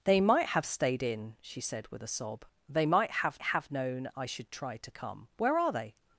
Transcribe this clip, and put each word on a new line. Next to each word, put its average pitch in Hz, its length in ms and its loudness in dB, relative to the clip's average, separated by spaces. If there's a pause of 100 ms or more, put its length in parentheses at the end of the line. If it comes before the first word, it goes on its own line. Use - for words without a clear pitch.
"They 196 160 6
MIGHT 226 280 6
have - 180 2
stayed 127 380 0
in," 110 380 -4
she - 200 -12
said 110 280 -6
with 113 120 -10
a 113 60 -10
sob. 113 380 -8 (220)
"They 151 200 2
might 185 240 4
have - 320 -2
have - 300 -2
known 131 440 -2
I 131 100 -6
should - 260 -10
try 120 260 -8
to - 140 -14
come. 101 360 -10 (100)
Where 269 200 4
are 339 140 2
they?" 113 240 -4 (240)